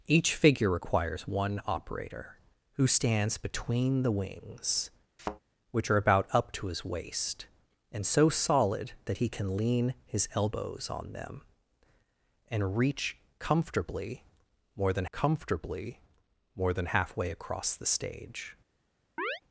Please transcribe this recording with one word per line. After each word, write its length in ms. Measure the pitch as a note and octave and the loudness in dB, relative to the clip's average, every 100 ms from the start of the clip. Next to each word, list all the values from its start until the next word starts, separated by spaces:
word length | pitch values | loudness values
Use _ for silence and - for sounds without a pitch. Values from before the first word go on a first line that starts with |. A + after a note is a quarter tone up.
| - | 6
Each 280 | D#3+ - | 4 4
figure 360 | - D#3 C3 G2+ | 6 6 8 2
requires 560 | F2 - F2+ E2 E2 - | 2 2 0 2 -4 -2
one 340 | G2 G2+ G2+ - | 0 0 -2 -2
operator 720 | E2 - - - - - - _ _ _ | -4 -4 -8 -8 -10 -12 -18 _ _ _
who 140 | - C3 | 0 2
stands 500 | - B2+ A2 G#2 - | 2 2 2 0 -2
between 640 | - - - A#2+ C3 C3+ | -6 -6 -2 0 2 2
the 100 | B2+ | 2
wings, 760 | G2+ F#2 F#2 G2+ - - - - _ _ _ - - _ _ _ | 0 -2 -8 -14 -8 -4 -4 -4 _ _ _ -8 -8 _ _ _
which 180 | A2+ - | -2 4
are 80 | G#2 | 4
about 300 | G#2 G2 - | 6 4 4
up 200 | B2 - | 0 0
to 140 | - G2 | -8 -6
his 180 | E2+ | -6
waist 640 | F#2 F2 D2+ - - - - _ _ _ _ | -6 -6 -6 -6 -6 -8 -14 _ _ _ _
and 140 | G#2+ | -6
so 240 | G2+ - D#3 | 0 4 4
solid 640 | - - C#3+ G2+ A2 - - | 4 2 4 4 2 -6 -8
that 120 | - G2+ | -6 0
he 120 | A#2 | 0
can 280 | - G2 F#2+ | 0 -2 0
lean 360 | A2+ A#2+ A#2+ - | 2 2 2 -2
his 220 | - G#2+ - | -4 -4 -2
elbows 540 | G#2+ G#2+ A2 G2 F2+ - | 0 0 0 -6 -8 -8
on 240 | - - | -8 -8
them 280 | - - - - _ _ _ _ _ _ _ _ _ _ | -10 -10 -12 -16 _ _ _ _ _ _ _ _ _ _
and 280 | A2+ G2 G#2 | -2 0 2
reach 400 | C3 - - - _ _ | 0 0 -6 -8 _ _
comfortably 840 | - D#3+ D#3+ - F2+ F#2 F#2+ - - _ _ _ _ | 0 0 2 -4 -4 -6 -8 -10 -16 _ _ _ _
more 180 | - G2 | -2 0
than 120 | F#2+ F#2 | 0 -4
comfortably 880 | - C#3+ D#3 - F2+ - E2+ G#2 - _ _ _ _ _ | 0 0 0 -2 -4 -4 -8 -8 -12 _ _ _ _ _
more 180 | - F#2 | -2 0
than 120 | F2+ | 0
halfway 460 | F2 G2+ F#2+ - F2+ | 0 0 0 -2 -4
across 460 | E2+ - F2+ - - | -6 -8 -6 -6 -4
the 100 | - | -2
stage. 680 | - - - - - - - _ _ _ _ _ - G#4+ D#5+ _ | -2 -4 -8 -12 -14 -14 -18 _ _ _ _ _ -6 -4 -4 _